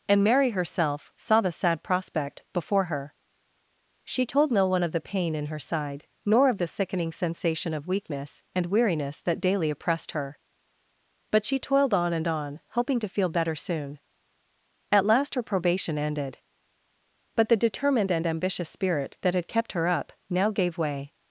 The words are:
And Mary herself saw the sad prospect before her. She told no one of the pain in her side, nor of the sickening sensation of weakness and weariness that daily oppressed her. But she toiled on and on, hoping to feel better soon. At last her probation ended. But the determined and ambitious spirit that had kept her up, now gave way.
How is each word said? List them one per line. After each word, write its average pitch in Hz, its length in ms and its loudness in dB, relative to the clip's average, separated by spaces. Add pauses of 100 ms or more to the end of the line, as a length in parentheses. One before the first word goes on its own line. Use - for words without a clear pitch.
And 202 160 6
Mary 247 280 4
herself 170 640 -2
saw 220 260 2
the 190 100 0
sad 170 320 0
prospect 175 600 -4 (100)
before 190 320 0
her. 143 300 -6 (880)
She - 220 -2
told 285 260 2
no 196 160 4
one 185 160 2
of 165 80 -2
the 160 100 -2
pain 175 340 -2
in 151 120 -4
her 151 120 -6
side, 147 480 -4 (180)
nor 240 240 4
of 220 80 0
the 180 100 -2
sickening 180 440 -2
sensation 165 640 -2
of 151 140 -6
weakness 151 560 -4 (100)
and 180 140 0
weariness 170 540 0
that 175 200 -2
daily 185 280 2
oppressed 160 420 -4
her. 139 260 -4 (920)
But 214 160 2
she 269 140 0
toiled 269 340 2
on 175 200 2
and 160 140 -2
on, 151 320 -4 (120)
hoping 247 280 0
to 214 80 -4
feel 185 220 0
better 165 260 0
soon. 147 440 -4 (920)
At 202 140 4
last 240 300 2
her 247 80 -2
probation 175 540 0
ended. 147 420 -4 (960)
But 226 120 4
the 233 80 4
determined 226 560 0
and 165 160 0
ambitious 165 420 -2
spirit 165 520 -2
that 180 140 0
had 180 120 0
kept - 240 -2
her 165 160 0
up, 175 240 -2 (180)
now 185 220 0
gave 180 260 -2
way. 143 360 -4 (180)